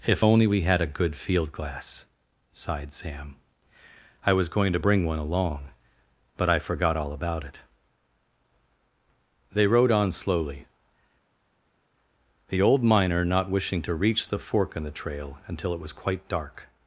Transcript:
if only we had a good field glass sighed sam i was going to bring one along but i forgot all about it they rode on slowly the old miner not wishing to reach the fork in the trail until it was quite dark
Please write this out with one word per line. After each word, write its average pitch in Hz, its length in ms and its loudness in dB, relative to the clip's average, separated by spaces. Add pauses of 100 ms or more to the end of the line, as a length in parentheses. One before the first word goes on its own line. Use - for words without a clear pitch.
if 110 200 2
only 110 240 6
we 101 160 2
had 87 180 4
a 85 60 0
good 76 300 -2
field 85 340 0
glass - 540 -10 (480)
sighed 71 400 -6
sam 73 440 -10 (880)
i 98 80 4
was 92 160 2
going 98 240 0
to 87 60 0
bring 95 300 2
one 80 120 -2
along 78 520 -2 (680)
but 87 140 0
i 85 80 2
forgot 80 380 -2
all 73 160 -4
about 80 320 -6
it - 160 -16 (1900)
they 104 140 4
rode 120 260 4
on 104 200 2
slowly 78 540 -2 (1800)
the 92 120 0
old 123 220 4
miner 95 400 4
not 92 280 0
wishing 92 320 -2
to 85 120 -4
reach 107 340 0
the 104 100 -4
fork - 360 -2
in 80 80 -6
the 76 80 -6
trail 71 560 -10
until 87 260 -6
it 82 60 -6
was 82 140 -10
quite - 360 -6
dark 78 400 -8 (180)